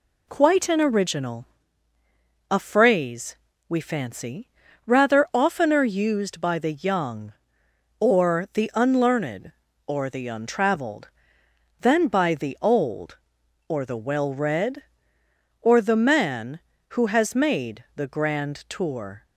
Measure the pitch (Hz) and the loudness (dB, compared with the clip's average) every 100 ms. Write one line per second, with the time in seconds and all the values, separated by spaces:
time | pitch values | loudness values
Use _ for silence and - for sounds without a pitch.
0 | _ _ _ - 294 381 - 320 302 220 | _ _ _ 4 4 4 2 0 2 2
1 | 180 151 127 117 - _ _ _ _ _ | 0 -4 -6 -10 -14 _ _ _ _ _
2 | _ _ _ _ _ 196 - 208 240 196 | _ _ _ _ _ -2 2 4 6 4
3 | 131 120 - - _ _ _ 165 - 151 | -2 -10 -14 -16 _ _ _ -6 -4 -6
4 | 123 - 120 151 254 _ _ _ - 254 | -6 -8 -10 -10 -14 _ _ _ 2 4
5 | 277 277 285 247 294 - 320 302 254 190 | 6 4 2 2 0 2 2 2 0 0
6 | 214 208 196 170 175 170 160 147 185 190 | -2 -2 -6 -4 -4 -2 -4 -4 -4 -2
7 | 135 110 107 - _ _ _ _ _ _ | -4 -8 -14 -18 _ _ _ _ _ _
8 | 247 185 180 170 190 - 220 220 247 262 | 2 4 2 0 -2 -4 -2 0 2 4
9 | 247 247 147 98 87 _ _ _ - 143 | 2 0 -4 -10 -16 _ _ _ -6 -4
10 | 135 135 123 113 113 - 196 185 120 107 | -4 -6 -8 -8 -8 0 0 0 -4 -12
11 | - _ _ _ _ _ _ _ 240 320 | -20 _ _ _ _ _ _ _ 2 2
12 | 302 196 170 160 147 - 202 233 139 101 | 2 2 0 -2 -6 -2 0 2 0 -6
13 | 87 - _ _ _ _ _ 156 127 117 | -14 -20 _ _ _ _ _ -6 -4 -6
14 | 110 147 143 135 147 156 226 277 _ _ | -4 -2 -2 -2 -2 0 -2 -6 _ _
15 | _ _ _ _ _ _ 226 240 208 226 | _ _ _ _ _ _ 4 4 4 2
16 | 233 311 175 123 113 156 _ _ _ - | 4 4 2 -4 -8 -12 _ _ _ -2
17 | 226 226 214 247 302 185 120 107 - - | 2 2 0 0 0 0 -4 -10 -16 -8
18 | 143 151 151 147 143 143 - - 175 123 | -6 -2 -2 -2 -4 -8 -14 -6 -6 -6
19 | 101 104 _ | -10 -14 _